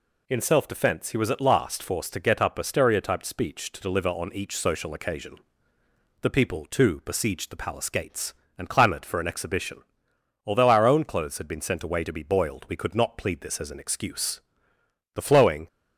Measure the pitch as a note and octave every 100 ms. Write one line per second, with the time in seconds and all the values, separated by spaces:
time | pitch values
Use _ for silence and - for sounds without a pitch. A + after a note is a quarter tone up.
0 | _ _ _ B2 - C#3 - - B2 E2
1 | - A2 A2 - C3+ A2 - - - E2+
2 | - - A#2 G#2+ G2 - D2+ D3+ B2+ G#2
3 | - A2 - - F#2+ - - - F#2+ F#2+
4 | F2+ F2 F2 G2 G2+ - F#2 D#2+ E2 D2+
5 | - D#2 C#2 C2 _ _ _ _ _ _
6 | _ _ - - A#2+ E2 D2 - A#2+ D2
7 | - - A2+ F#2 - - - C#3+ - F#2+
8 | D#2+ - - _ _ - F2+ - A2+ D2+
9 | - F2 E2+ - D#2+ F2+ - - _ _
10 | _ _ _ _ - G2+ B2 A2 A2+ D3+
11 | D3+ F2+ D2 - D#2+ D#2 - F2+ E2 E2+
12 | E2 D#2+ D2+ F#2+ D#2 C2+ - E2 - G#2
13 | A#2 - G#2 E2+ - - D2+ C#2 - -
14 | G#2 - - - _ _ _ _ _ _
15 | _ - - C#3+ G#2+ D2+ D#2+ _ _